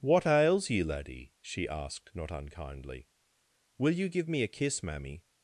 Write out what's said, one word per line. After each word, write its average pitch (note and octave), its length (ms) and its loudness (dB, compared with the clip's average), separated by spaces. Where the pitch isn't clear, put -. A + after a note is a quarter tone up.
What D#3+ 240 4
ails E3 440 6
ye, G2+ 140 4
laddie?" C#2+ 580 -6
she - 260 -6
asked C#2+ 460 -8
not D#2+ 180 -6
unkindly." C#2 760 -10
Will D3 160 4
you F#3 140 0
give E3+ 200 -2
me D#3 140 0
a G#2 60 0
kiss, - 340 -2
Mammy D2 420 -8